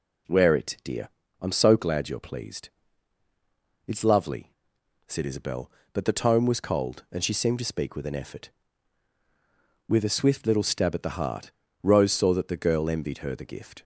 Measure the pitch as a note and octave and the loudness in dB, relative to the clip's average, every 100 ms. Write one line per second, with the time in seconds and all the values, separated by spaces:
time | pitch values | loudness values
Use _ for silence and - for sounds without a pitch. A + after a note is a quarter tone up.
0 | _ _ - F#2 F2+ D2+ - - - A#1+ | _ _ 0 4 6 4 -2 -12 -8 -8
1 | G#1+ _ _ _ F#2 - A2 A2 E2+ D2+ | -10 _ _ _ -6 4 6 6 2 -2
2 | C#2+ B1 - B1+ G#1+ - - _ _ _ | -4 -10 -10 -12 -12 -16 -18 _ _ _
3 | _ _ _ _ _ _ _ _ - G#2+ | _ _ _ _ _ _ _ _ -10 -2
4 | A2 G#2 D#2+ B1 - _ _ _ _ _ | 4 4 2 -10 -12 _ _ _ _ _
5 | _ - C#2+ C2+ C#2 B1+ B1+ _ _ - | _ -6 -6 -6 -8 -8 -10 _ _ -2
6 | F#2+ - A#2+ A#2 B2 A#2+ - D#2 B1+ - | -2 0 2 4 2 -2 -2 -4 -4 -10
7 | _ F2+ - G#2+ A#2 A#2+ A#2 - C#2 D2+ | _ -6 -4 -2 -2 -2 -6 -6 -6 -6
8 | C#2+ C#2+ C2 - - _ _ _ _ _ | -8 -8 -10 -16 -18 _ _ _ _ _
9 | _ _ _ _ _ _ _ _ - A2 | _ _ _ _ _ _ _ _ 0 0
10 | G#2 - C3+ C#3 A2 G#2+ G2+ - F2+ E2 | 2 2 2 2 0 0 0 0 0 0
11 | - - C#2 G#1 - _ _ _ F#2 G#2 | -6 -4 -6 -6 -14 _ _ _ 4 6
12 | G2+ - F#2+ F2+ - E2+ F2 D#2+ D#2+ E2 | 6 2 2 2 -2 -2 0 0 0 -4
13 | C#2+ C#2 C#2+ B1 C2 G#1+ - - | -6 -8 -8 -8 -10 -14 -16 -20